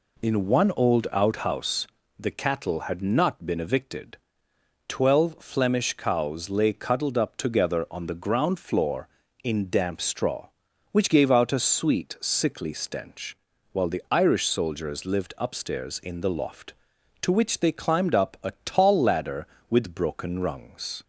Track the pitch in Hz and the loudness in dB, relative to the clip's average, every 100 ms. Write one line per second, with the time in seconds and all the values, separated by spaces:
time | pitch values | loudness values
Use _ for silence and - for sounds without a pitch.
0 | _ _ 113 110 95 131 202 147 123 120 | _ _ 0 0 2 4 4 4 4 4
1 | 110 98 104 - 95 67 - - - _ | 2 2 2 2 -4 -2 -4 -6 -8 _
2 | _ - 104 - - 135 95 80 - 90 | _ -8 -8 -2 -4 -2 -4 -4 -4 -4
3 | 95 120 170 - 85 82 82 131 - 65 | 0 2 0 -2 -6 -4 0 -2 -2 -12
4 | - - _ _ _ _ _ _ - - | -12 -20 _ _ _ _ _ _ -14 0
5 | 131 143 165 - - - 127 123 - - | 4 4 2 -4 -6 0 2 0 -2 -4
6 | 113 85 76 80 87 101 110 104 - 127 | -2 0 -2 -4 -4 2 2 0 -2 0
7 | 147 120 107 - 131 113 87 85 82 87 | 0 0 -2 -2 -2 2 2 0 -2 -6
8 | 85 85 101 117 160 190 - 95 76 67 | -6 -6 -2 0 0 -4 -2 0 0 -4
9 | - _ _ _ 127 107 92 101 90 85 | -10 _ _ _ -4 -2 0 0 0 -4
10 | - - 87 65 - _ _ _ _ 208 | -6 -2 -2 -2 -12 _ _ _ _ 0
11 | 202 151 135 123 120 135 - - 160 107 | 4 4 6 6 4 0 0 0 2 0
12 | - - - - 147 - 82 76 - 69 | -2 -10 -4 -2 -2 -2 -8 -6 -8 -10
13 | 69 - - - _ _ _ 95 90 87 | -10 -14 -14 -14 _ _ _ -2 -2 -2
14 | _ 143 185 107 - - 82 76 78 73 | _ 2 4 2 0 -2 -2 -4 -6 -6
15 | 92 98 92 - 107 - - 69 65 - | -2 -2 -4 -8 -8 -6 -6 -6 -6 -10
16 | 90 87 92 82 67 - - - _ _ | -10 -4 -2 -2 -6 -10 -20 -20 _ _
17 | _ _ - 190 226 - 165 - - 160 | _ _ 0 2 0 0 0 0 0 0
18 | 185 113 95 - 101 - - - 190 196 | 2 2 0 -4 -10 -8 -2 4 6 6
19 | 117 85 71 71 - _ _ 120 104 82 | 4 2 -2 -8 -10 _ _ 0 0 -2
20 | 82 - 87 90 90 65 58 - - - | -4 -2 -6 -2 -4 -4 -14 -14 -12 -12